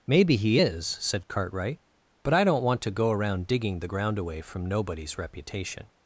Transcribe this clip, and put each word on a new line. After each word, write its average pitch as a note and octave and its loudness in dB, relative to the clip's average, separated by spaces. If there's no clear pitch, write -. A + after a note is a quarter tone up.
"Maybe E3 6
he G#2+ 4
is," F2 2
said - -4
Cartwright. F#2+ -4
"But C#3 2
I F#3+ 4
don't D3 4
want B2 2
to A2 -2
go A2+ 2
around G2+ 0
digging A2 0
the F2+ -6
ground G2+ -2
away E2 -6
from F2+ -6
nobody's F#2 -4
reputation." - -8